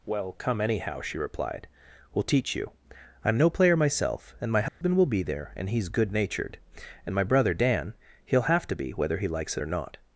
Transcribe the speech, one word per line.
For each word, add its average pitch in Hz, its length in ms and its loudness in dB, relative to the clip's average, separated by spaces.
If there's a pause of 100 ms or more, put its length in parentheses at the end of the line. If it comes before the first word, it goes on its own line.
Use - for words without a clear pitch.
"Well, 104 280 -4
come 113 300 -2
anyhow," 87 400 -2
she - 180 -6
replied. - 480 -4 (440)
"We'll 107 120 0
teach - 320 0
you. - 160 -4 (520)
I'm 110 140 2
no 160 140 4
player 180 260 4
myself, 143 640 0
and 113 100 -2
my 110 100 4
husband 175 360 0
will 185 80 6
be 110 160 0
there, 76 340 -4
and 95 140 -4
he's 104 200 0
good 107 220 2
natured; - 460 -2 (480)
and 95 80 -4
my 95 100 2
brother 113 300 4
Dan, 104 400 0 (320)
he'll 127 240 2
have 170 200 2
to 92 60 -2
be 67 180 -6
whether 80 240 0
he 98 100 -2
likes 80 320 -4
it - 60 -2
or 76 60 -2
not." 80 300 -4 (180)